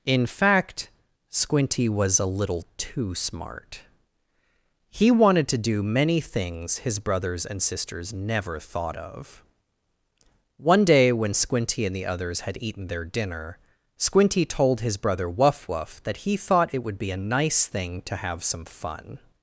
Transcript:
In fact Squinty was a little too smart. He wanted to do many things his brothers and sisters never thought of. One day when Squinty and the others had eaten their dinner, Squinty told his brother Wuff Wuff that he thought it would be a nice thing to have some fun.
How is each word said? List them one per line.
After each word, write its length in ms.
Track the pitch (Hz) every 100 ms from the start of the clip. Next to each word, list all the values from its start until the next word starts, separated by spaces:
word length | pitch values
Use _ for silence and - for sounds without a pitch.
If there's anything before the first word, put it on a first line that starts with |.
In 200 | - 131
fact 640 | 120 - 196 190 - - - _ _ _ _
Squinty 580 | - - 147 135 - 117
was 320 | 104 98 95
a 60 |
little 400 | 95 95 98 85 -
too 380 | - - - 104
smart. 680 | 87 - 82 - - _ - _ _ _ _ _ _ _ _ _ _ _
He 220 | - 220
wanted 360 | 233 208 180 143
to 80 | 123
do 260 | 110 104
many 360 | 104 117 151 165
things 600 | - - 87 85 85 -
his 200 | - 101
brothers 460 | 104 95 92 87
and 160 | - 101
sisters 500 | - 92 - 87 87
never 480 | 98 101 110 92 78
thought 380 | - - 82 80
of. 460 | 82 - - - _ _ _ _ _ _ _ _ _ _ _ _
One 260 | 143 190
day 280 | 185 143 123
when 220 | 120 107
Squinty 520 | 101 - 123 117 -
and 100 | 101
the 100 | 95
others 360 | 92 90 90 82
had 160 | - 95
eaten 280 | 113 101 90
their 180 | 85
dinner, 540 | 82 117 101 82 80 - _ _ _ _
Squinty 480 | - 190 196 190
told 360 | 160 - 135 123
his 160 | 117 101
brother 320 | 107 92 87
Wuff 400 | 90 139 - -
Wuff 320 | 82 78 -
that 120 | - -
he 200 | 196 202
thought 360 | - 180 170
it 100 | 131
would 140 | 113 98
be 140 | 98
a 60 | 92
nice 500 | 101 127 156 - -
thing 340 | 104 90 90
to 120 | -
have 280 | 104 92 82
some 220 | - 87
fun. 540 | 80 - 82 78 - 120 _ _